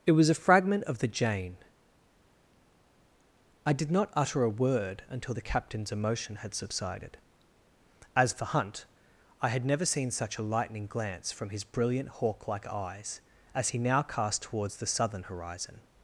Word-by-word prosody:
It 170 - +10
was 160 0 +8
a - - +5
fragment 190 +5 +7
of - - -3
the 130 - +1
Jane! 100 -6 -1 2.1
I 150 - +6
did 155 +3 -2
not 200 +3 +3
utter 145 -1 +2
a 120 - +5
word 110 -4 0
until 125 -2 -6
the - - -6
captain's 105 -2 -3
emotion 105 +1 -2
had 105 - -10
subsided. - - -5 1.0
As - - +7
for - - -6
Hunt, - - -1 0.6
I 130 - +3
had 130 +1 -1
never 145 +6 +2
seen 140 -6 +2
such 110 -1 -2
a - - -3
lightning 110 -1 -2
glance 100 -4 -4
from 110 -3 -8
his 105 0 -6
brilliant 125 +2 0
hawk 110 -2 -3
like 100 - -4
eyes 100 0 -6 0.3
as - - +2
he - - -3
now 130 +4 +4
cast 105 -7 -1
towards 105 -3 -4
the - - -6
southern 105 -6 +1
horizon. 85 -1 -9
115 Hz, 165 wpm, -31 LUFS, 105-135 Hz, 2.1 s, It